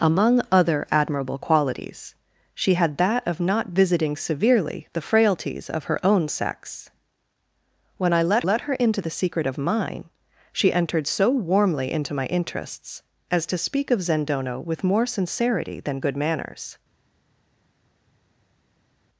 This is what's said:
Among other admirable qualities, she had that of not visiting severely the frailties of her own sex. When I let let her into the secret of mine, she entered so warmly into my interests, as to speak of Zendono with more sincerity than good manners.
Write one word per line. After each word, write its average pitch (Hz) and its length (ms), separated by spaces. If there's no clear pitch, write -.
Among 208 400
other 165 380
admirable 139 480
qualities, - 760
she - 180
had 165 240
that 220 300
of 170 120
not 190 280
visiting 170 480
severely 165 760
the 160 80
frailties 190 680
of - 140
her - 200
own 185 240
sex. - 640
When 180 120
I 170 120
let 185 220
let 202 240
her 294 120
into 226 260
the 165 100
secret - 360
of 131 100
mine, 170 540
she - 200
entered 170 340
so 196 240
warmly 185 640
into 147 220
my 139 120
interests, - 760
as 170 160
to 175 120
speak - 340
of 202 100
Zendono 143 580
with 165 220
more 202 240
sincerity 190 720
than 135 220
good 139 180
manners. - 640